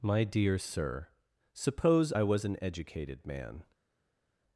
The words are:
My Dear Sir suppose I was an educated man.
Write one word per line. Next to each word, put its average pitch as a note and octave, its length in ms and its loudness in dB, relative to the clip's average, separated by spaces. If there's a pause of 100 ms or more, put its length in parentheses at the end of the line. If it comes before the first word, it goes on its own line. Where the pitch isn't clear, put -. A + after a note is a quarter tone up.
My G#2+ 200 2
Dear G2+ 340 2
Sir C#2+ 520 -6 (440)
suppose E3 600 2
I G#2+ 120 0
was G#2 220 2
an G2+ 160 -2
educated D#2+ 640 -8
man. C2+ 400 -10 (880)